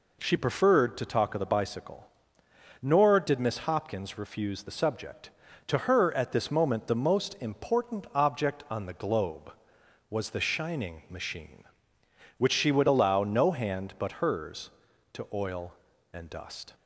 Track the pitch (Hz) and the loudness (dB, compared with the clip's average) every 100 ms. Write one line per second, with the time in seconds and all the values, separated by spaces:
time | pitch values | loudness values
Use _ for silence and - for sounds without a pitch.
0 | _ _ - 175 127 - 196 175 120 - | _ _ -2 0 0 4 6 6 4 -2
1 | 117 117 104 104 95 104 98 90 - 71 | -2 2 2 0 0 0 0 -6 -14 -18
2 | - _ _ _ _ _ - - 131 170 | -20 _ _ _ _ _ -20 -10 2 6
3 | 208 202 156 135 123 - - 156 - 95 | 8 6 4 2 0 -2 -2 -2 -4 -10
4 | 95 - 104 - 104 98 - - 160 117 | -8 -10 -8 -4 -4 -4 -10 -2 -2 -2
5 | 73 - - _ - - - 139 - 254 | -14 -16 -20 _ -20 -20 -4 -2 4 4
6 | 175 135 120 123 - 151 156 113 - 117 | 4 2 0 -2 0 0 2 0 0 0
7 | 143 196 - - 113 - - 233 233 214 | 2 0 -2 -8 -10 -10 -2 -2 -2 -10
8 | - 143 147 131 147 - - 110 90 90 | -4 2 2 2 -2 -2 -8 -6 -6 -8
9 | 98 110 92 78 73 - _ _ _ _ | 0 0 0 -6 -18 -20 _ _ _ _
10 | _ 110 107 104 - - 160 160 92 80 | _ -6 -4 -4 -4 -4 -4 -4 -6 -8
11 | - 90 - 87 76 - - _ _ _ | -16 -10 -10 -10 -14 -20 -20 _ _ _
12 | _ _ - _ 127 - 151 139 139 135 | _ _ -20 _ 0 2 4 4 6 6
13 | 98 98 104 107 165 143 107 95 95 - | 4 4 2 2 2 0 -4 -4 -6 -8
14 | 98 - 165 92 76 - - _ _ _ | -8 -2 -2 -2 -6 -14 -16 _ _ _
15 | _ - - 104 95 90 87 - _ _ | _ -14 -8 -6 -4 -6 -10 -16 _ _
16 | _ 87 85 82 - - - _ | _ -14 -12 -14 -14 -16 -16 _